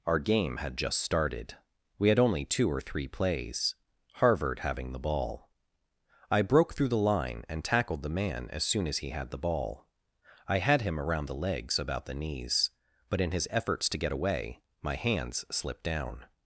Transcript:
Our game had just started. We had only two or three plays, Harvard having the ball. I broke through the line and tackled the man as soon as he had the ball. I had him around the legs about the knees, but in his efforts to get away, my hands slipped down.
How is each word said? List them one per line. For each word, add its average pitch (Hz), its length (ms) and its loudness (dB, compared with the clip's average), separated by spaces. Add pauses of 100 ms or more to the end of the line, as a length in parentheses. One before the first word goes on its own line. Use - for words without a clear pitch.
Our 82 140 4
game 80 380 2
had 65 200 -4
just - 220 -2
started. 69 560 0 (440)
We 101 100 6
had 107 100 6
only 104 240 4
two 98 280 2
or 67 100 0
three 69 260 -4
plays, 65 680 -2 (400)
Harvard 85 440 4
having 64 340 -4
the 65 60 -8
ball. 71 520 -2 (800)
I 104 100 4
broke 131 320 6
through 143 140 0
the 120 100 2
line 82 500 2
and 80 160 -4
tackled 117 380 0
the 73 80 -4
man 82 420 -2
as - 120 -6
soon 95 240 0
as 71 120 -2
he 69 100 -6
had 65 200 -6
the 65 80 -8
ball. 69 500 -4 (600)
I 98 100 2
had 131 240 2
him 87 180 -2
around 76 280 -2
the 67 80 -4
legs 73 420 -2
about 67 300 -4
the 65 80 -6
knees, 69 560 -2 (380)
but 92 120 0
in 87 100 2
his 87 200 -2
efforts - 380 0
to - 80 0
get 73 140 0
away, 69 500 -2 (200)
my 73 140 -2
hands 69 560 -2
slipped - 320 -6
down. 65 420 -4 (200)